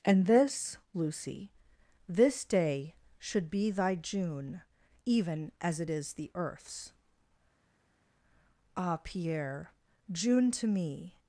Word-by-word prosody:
And 195 -1 +7
this, 270 +6 +5 0.2
Lucy, 170 +4 -5 0.6
this 250 +9 +5
day 155 -5 0 0.2
should 195 -7 -2
be 200 +4 +1
thy 190 -2 +1
June, 165 -4 -5 0.4
even 175 -11 0
as 170 -1 -1
it 165 -1 -4
is 150 -2 -3
the 150 -1 -10
earth's?" 175 -4 -7 1.8
"Ah 175 -3 -1
Pierre! 160 -5 -5 0.4
June 245 +7 +4
to 240 -1 -1
me. 180 -3 -3
180 Hz, 105 wpm, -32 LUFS, 160-210 Hz, 1.8 s, And